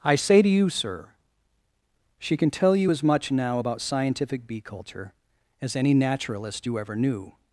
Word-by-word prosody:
I 145 - +4
say 200 +7 +6
to 205 - +3
you, 195 -1 +3
sir, 165 - -5 1.1
she 160 - -2
can 155 0 +1
tell 185 +6 +3
you 190 -2 +2
as 160 -4 0
much 150 -2 +1
now 125 -2 -1
about 120 -1 -4
scientific 135 -1 -3
bee 110 -1 -10
culture 100 -2 -15 0.5
as 130 -4 -5
any 140 +1 +2
naturalist 125 -5 -2
you 120 -3 -4
ever 105 0 -9
knew. 120 -5 -3
135 Hz, 175 wpm, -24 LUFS, 115-150 Hz, 1.1 s, say